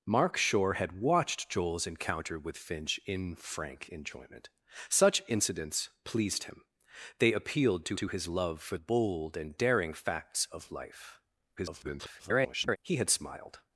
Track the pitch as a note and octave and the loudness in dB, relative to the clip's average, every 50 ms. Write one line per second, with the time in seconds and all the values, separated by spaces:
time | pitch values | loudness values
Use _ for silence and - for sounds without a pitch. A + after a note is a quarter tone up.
0 | _ - G#2+ B2 E3 F3+ - - - - - G#2 F#2+ F#2+ G2 - G2 F2 F2+ F#2 | _ 4 4 4 4 4 2 0 0 4 4 4 4 4 2 0 -2 -2 -2 -2
1 | A2 C#3+ E3+ F3 D3 - - - - _ - G2+ F2 E2+ E2 F2 - F#2 E2 - | 2 4 4 4 2 0 -4 -6 -6 _ -2 0 0 0 0 -2 -4 -4 -6 -4
2 | - - F2 D#2+ D#2 - E2 D#2+ D2 E2 D#2 - - - F2 D#2 D#2 - - - | -2 -2 -2 -2 -4 -6 -6 -6 -6 -8 -8 -8 -8 -8 -6 -4 -2 -4 -4 -4
3 | _ - G2 F#2+ F#2 F2+ E2+ - - - - - D#2 C#2+ B1+ - - - - D#2 | _ -6 -4 -4 -4 -4 -6 -8 -10 -8 -6 -6 -6 -6 -8 -12 -12 -12 -12 -10
4 | D2 - - B1+ B1+ - - - - - _ _ _ _ - - - - - - | -10 -12 -12 -12 -16 -16 -18 -18 -18 -20 _ _ _ _ -16 -16 -6 0 6 6
5 | - G2+ - - - - A#2 G#2 - - F#2 E2 D#2+ D2+ - - - - _ _ | 8 8 6 4 0 0 2 2 2 2 0 -4 -4 -4 -4 -4 -6 -6 _ _
6 | _ - - A2+ G#2+ F#2+ - - - - - - _ _ _ _ _ _ - - | _ -2 0 2 2 2 0 -4 -6 -8 -12 -16 _ _ _ _ _ _ -20 -18
7 | - - - _ B2 A#2 G#2+ G#2 - - - D3+ C#3 A#2 F#2 E2+ D#2+ - G#2 F#2+ | -18 -18 2 _ 6 6 6 4 -2 -2 2 4 6 6 4 4 0 -4 -2 -2
8 | G#2+ F#2 - F#2+ D#2+ E2+ E2+ F#2 F2+ E2+ D#2+ D#2+ - - G2+ E2+ D#2+ - A#2 A#2+ | -2 -2 -2 -4 -4 -2 0 0 0 0 -2 -6 -6 -6 -6 -6 -2 2 2 2
9 | A2+ G#2 F2+ D#2+ D#2 D#2+ - F2 D#2 D2+ D2+ - A#2+ B2 B2+ G#2+ F2 D#2+ D#2 - | 4 2 0 -2 -4 -4 -4 -6 -6 -6 -2 0 2 4 4 2 2 0 -4 -4
10 | - - E2+ D#2+ - _ - - - - - E2 - - D2+ C2+ C2 - - - | -4 -2 -2 -2 -6 _ -4 -4 -4 -4 -6 -12 -10 -10 -10 -10 -10 -10 -14 -16
11 | - - - - _ _ _ _ _ _ _ - F#2+ E2+ D#2+ - - C2+ D2 C#2 | -18 -18 -18 -20 _ _ _ _ _ _ _ -8 -8 -6 -8 -10 -8 -8 -8 -8
12 | - - - - - D#2+ G#2+ C3 C3 B2+ - - - A2+ G#2+ - _ - F3+ C3+ | -10 -12 -14 -16 -2 2 4 4 4 2 0 -2 0 0 0 -2 _ -2 0 0
13 | G#2 - - - - - C#3 - - - - - _ _ _ | 4 2 2 0 0 -10 -12 -14 -16 -16 -20 -20 _ _ _